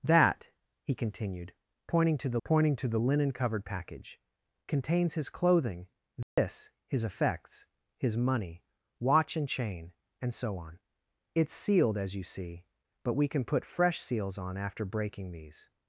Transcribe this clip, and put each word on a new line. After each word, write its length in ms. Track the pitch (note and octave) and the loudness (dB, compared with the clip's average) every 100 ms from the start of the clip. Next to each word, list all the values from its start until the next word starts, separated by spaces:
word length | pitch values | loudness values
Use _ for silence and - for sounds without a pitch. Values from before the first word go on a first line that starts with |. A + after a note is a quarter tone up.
"That," 460 | C3+ E3 A2+ - - _ _ _ | 6 6 6 4 -12 _ _ _
he 120 | - | -4
continued, 580 | B2+ A2+ - G#2 F2+ F2 _ _ _ | -2 -2 -2 -6 -4 -10 _ _ _
pointing 320 | - E3 E3 D3+ | 0 2 4 2
to 100 | C3+ | 0
the 120 | A#2 | -2
pointing 340 | - D#3 D#3 C#3 | 4 4 4 2
to 100 | B2 | 0
the 120 | A2 | 2
linen 320 | A#2+ D3 C#3+ | 2 2 0
covered 320 | - B2 G#2+ | 0 -2 -2
package, 560 | - F#2 - C#2 - - _ _ _ _ - | -4 -8 -8 -14 -16 -20 _ _ _ _ -4
"contains 480 | D3 C#3 F3 F3 | -2 0 2 2
his 160 | - C#3+ | -2 -6
clothing; 580 | - F3+ F3+ B2+ F2 F2+ _ _ - | 0 4 4 2 -6 -12 _ _ -12
this, 520 | - - F#2+ - - _ _ | -2 0 0 -4 -12 _ _
his 160 | B2+ | -2
effects: 640 | A2 - C#3+ E2+ - - - _ _ _ | -2 0 0 0 -8 -16 -16 _ _ _
his 220 | B2 A2 | -2 2
money, 460 | B2 B2+ F2+ E2 _ _ _ _ | 2 0 -2 -10 _ _ _ _
watch 400 | B2 D3+ D#3 D#3+ | 2 2 2 -4
and 100 | C#3+ | -4
chain, 460 | - A2+ F2 E2 _ _ _ | -4 -4 -6 -12 _ _ _
and 140 | B2 | -6
so 240 | - A#2 F#2+ | -4 -4 -4
on. 200 | E2 E2 _ _ _ _ _ | -8 -14 _ _ _ _ _
It's 200 | E3 D#3 | 0 0
sealed, 420 | - - G3 A#2+ G2+ | 0 2 4 4 2
as 180 | G2 | -2
you 100 | G2 | -4
see, 420 | F2+ - F2 F2 _ _ _ _ | -6 -6 -8 -10 _ _ _ _
but 100 | C3 | -2
we 120 | A2 D3 | 0 0
can 200 | D3 A#2+ | 0 0
put 180 | C#3+ | -2
fresh 360 | - - F3 - | -2 2 2 2
seals 360 | - A#2 G2 G2 | -2 -2 -2 -4
on 220 | F#2 F#2+ | -4 -4
after 260 | G2+ - | -4 -4
breaking 480 | G2+ G#2+ G#2+ - F#2 | -4 -2 -4 -6 -10
these." 380 | E2+ D#2 - - _ | -10 -12 -16 -18 _